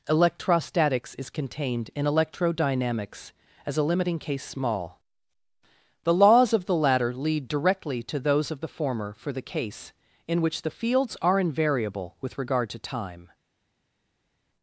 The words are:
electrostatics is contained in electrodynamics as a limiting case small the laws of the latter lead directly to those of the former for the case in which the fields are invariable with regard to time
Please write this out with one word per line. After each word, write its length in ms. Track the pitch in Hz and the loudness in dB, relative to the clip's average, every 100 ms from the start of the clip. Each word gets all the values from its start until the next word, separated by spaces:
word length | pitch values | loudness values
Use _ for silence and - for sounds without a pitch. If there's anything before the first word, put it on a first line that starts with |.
| - | 0
electrostatics 1040 | 156 170 - - 170 - 175 151 127 - | 2 2 0 0 0 0 0 2 0 -4
is 140 | - 131 | -12 -8
contained 600 | - 139 - 135 120 113 | -6 -8 -4 -4 -4 -4
in 100 | - | -2
electrodynamics 1300 | 147 151 160 - 170 160 143 131 123 113 104 - - _ _ _ | 0 2 0 0 -2 0 0 0 0 -2 -6 -12 -20 _ _ _
as 120 | - 143 | -4 -2
a 60 | |
limiting 340 | 147 175 175 170 | 0 0 0 -4
case 260 | - 139 | -4 -6
small 560 | - - 131 104 85 - _ _ _ _ _ _ _ _ _ _ | -6 -4 -2 -2 -4 -12 _ _ _ _ _ _ _ _ _ _
the 100 | - | 0
laws 400 | 175 202 233 247 | 6 8 8 6
of 120 | 214 | 2
the 100 | 180 | 0
latter 380 | 170 147 127 120 | 2 4 4 2
lead 340 | 123 151 156 127 | -2 -2 -2 -2
directly 540 | 147 165 190 160 127 | 0 2 0 -4 -6
to 180 | - 147 | -4 -2
those 300 | 143 143 147 | 2 2 0
of 120 | 143 | -6
the 60 | 165 | -8
former 460 | - 143 120 104 | -4 -2 -2 -6
for 180 | 104 151 | -6 -6
the 120 | 131 | -6
case 500 | - 170 110 - - _ _ _ - | -6 -4 -4 -8 -18 _ _ _ -2
in 140 | 170 | 0
which 220 | 160 - | 0 0
the 80 | 156 | -6
fields 440 | - 226 254 269 - | -4 0 0 0 -2
are 180 | 180 196 | 0 2
invariable 760 | 180 139 156 135 107 98 90 _ | 0 0 0 0 -2 -4 -8 _
with 200 | 131 - | -8 -6
regard 320 | 127 127 117 | -2 0 -2
to 100 | 113 | -8
time 500 | - 127 95 87 87 _ _ _ _ _ _ _ _ _ _ _ _ _ | -8 -8 -8 -10 -20 _ _ _ _ _ _ _ _ _ _ _ _ _